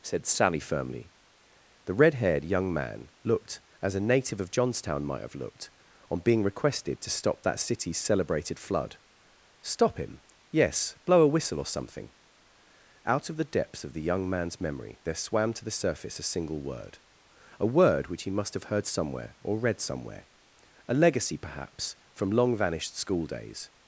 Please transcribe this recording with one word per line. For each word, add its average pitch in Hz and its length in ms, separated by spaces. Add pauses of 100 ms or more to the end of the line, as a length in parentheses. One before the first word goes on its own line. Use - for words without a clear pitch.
said 82 200
Sally 87 340
firmly. 64 520 (720)
The 95 80
red 147 220
haired 85 300
young 92 280
man 60 380 (120)
looked - 380 (200)
as 98 140
a 98 60
native 120 380
of 90 120
Johnstown 113 540
might 67 160
have - 140
looked 64 340 (400)
on 85 100
being 113 240
requested - 580
to - 80
stop - 340
that - 160
city's - 380
celebrated 87 640
flood. - 380 (640)
"Stop - 380
him?" - 240 (300)
"Yes. - 540
Blow 175 180
a 151 40
whistle 143 320
or 67 80
something." - 440 (960)
Out 131 240
of 160 80
the 156 80
depths - 400
of 69 80
the 78 80
young 90 280
man's 87 320
memory 69 420
there 82 120
swam 110 380
to - 120
the 110 60
surface - 480
a - 120
single 80 300
word 60 380 (600)
a 104 60
word 117 400
which 85 160
he 98 80
must 101 220
have - 120
heard 104 220
somewhere 64 560
or 107 160
read 117 220
somewhere: 58 460 (600)
a 123 80
legacy, 151 420
perhaps, - 600 (160)
from 98 180
long 120 260
vanished 87 400
school 85 300
days. 55 420 (180)